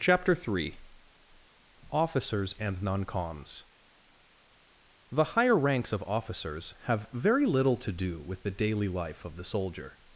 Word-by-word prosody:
CHAPTER 180 0 +6
three 95 - -3 1.1
OFFICERS 125 -11 +1
AND 100 -3 -4
NON 100 -1 -1
COMS. 80 -8 -6 1.5
The 155 +4 +2
higher 235 +1 +7
ranks 140 - +2
of 105 - -1
officers 95 -7 -3
have 110 -3 0
very 225 - +4
little 130 - +4
to 105 - -5
do 90 -2 -4
with 90 +5 -9
the 100 - -2
daily 105 0 0
life 90 -4 -5
of 85 -2 -10
the 90 - -10
soldier. 95 -3 -4
105 Hz, 135 wpm, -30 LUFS, 90-130 Hz, 1.5 s, higher